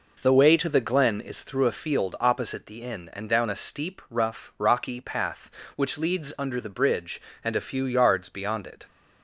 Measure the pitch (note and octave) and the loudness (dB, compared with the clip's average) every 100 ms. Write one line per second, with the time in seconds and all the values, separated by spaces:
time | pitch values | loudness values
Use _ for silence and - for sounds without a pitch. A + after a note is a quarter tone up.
0 | _ _ C3 C3 D3 E3 D#3 C#3 A2+ C3 | _ _ 4 6 8 6 4 0 2 2
1 | B2+ G#2 G#2+ G#2 - C3+ B2+ - D#3 C3+ | 2 0 -8 -12 -6 0 0 0 -2 -2
2 | F#2+ - B2 B2 A2+ G#2 - A2 B2 G2+ | -2 0 0 0 -4 -8 -10 -12 -8 -10
3 | E2+ - A2 A#2 A2+ G2 - - E3 - | -10 -12 0 0 0 -4 -6 -6 -8 -8
4 | - A#2 A2+ A2 - _ G#2+ A#2+ - B2 | -6 -2 -2 -4 -20 _ 2 2 0 -10
5 | - A#2+ F#2 E2 - - - - C#3 D3 | -6 -4 -4 -6 -18 -20 -14 -4 -4 -2
6 | E3 F3+ C#3+ C#3+ C#3 B2 G#2 G2+ C3+ F#2+ | -2 -2 -6 -6 -4 -4 -6 0 2 2
7 | E2+ - - - A#2 A2 - C3 C3+ B2 | -4 -14 -16 -8 -2 -2 -2 -4 0 4
8 | A#2+ F#2+ - G2 G2 A2 F2+ - - _ | 4 4 -2 -6 -4 -4 -6 -16 -20 _
9 | _ _ | _ _